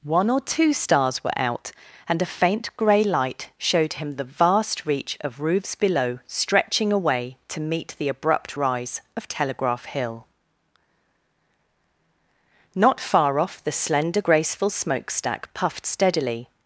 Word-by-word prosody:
One 175 +9 +2
or 265 +2 +2
two 310 +3 +3
stars 130 - +2
were - - -2
out, - - -2 0.4
and 170 +1 +1
a 175 - -7
faint 200 +6 +1
gray 215 -2 +5
light 130 -11 -1
showed 160 -3 +2
him 145 -2 -7
the 140 - -4
vast 175 - +2
reach 145 -3 -2
of 145 -3 -7
roofs 175 +6 -1
below 130 -11 0
stretching 205 +1 +2
away 130 -10 0
to - - -6
meet 160 +1 -4
the 145 - -2
abrupt 145 +3 -1
rise 125 -3 -2 0.2
of 230 - -7
Telegraph 130 -4 -2
Hill. 115 -4 -6 2.5
Not 240 +8 +4
far 145 -1 +3
off 175 +5 -2
the 150 - -3
slender, 165 +6 +1
graceful 165 +3 +2
smokestack - - -3
puffed - - -3
steadily 135 -11 0
155 Hz, 135 wpm, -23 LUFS, 135-195 Hz, 2.5 s, gray